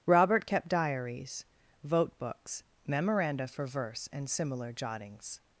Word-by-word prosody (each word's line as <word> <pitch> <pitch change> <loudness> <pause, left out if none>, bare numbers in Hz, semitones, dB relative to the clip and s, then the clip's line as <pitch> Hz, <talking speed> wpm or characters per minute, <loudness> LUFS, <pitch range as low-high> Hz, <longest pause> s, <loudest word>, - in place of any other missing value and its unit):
Robert 185 +5 +8
kept 195 -3 +1
diaries, 135 -7 -1 0.4
vote 165 +2 +2
books, - - -7 0.2
memoranda 145 -3 +2
for 140 +2 -5
verse 125 -4 -5
and 140 0 -6
similar 130 -5 -2
jottings. 110 -2 -7
140 Hz, 120 wpm, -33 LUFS, 125-170 Hz, 0.4 s, Robert